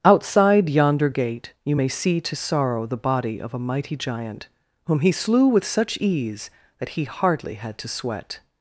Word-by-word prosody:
Outside 200 0 +6
yonder 145 0 +4
gate 125 -3 -4
you 145 +1 0
may 135 -2 +1
see 170 +5 0
to 155 - -4
sorrow 130 -7 -1
the 125 +2 -5
body 120 -4 -2
of 115 - -10
a 125 - -5
mighty 135 +5 -4
giant, 115 -5 -7 0.4
whom 160 -3 +1
he 185 +6 +5
slew 235 +8 +3
with 210 -7 +4
such 220 0 -1
ease 130 - -3 0.3
that - - -6
he 155 - -4
hardly 170 - -1
had 110 0 -11
to - - -8
sweat." - - -6
145 Hz, 180 wpm, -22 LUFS, 120-180 Hz, 0.4 s, Outside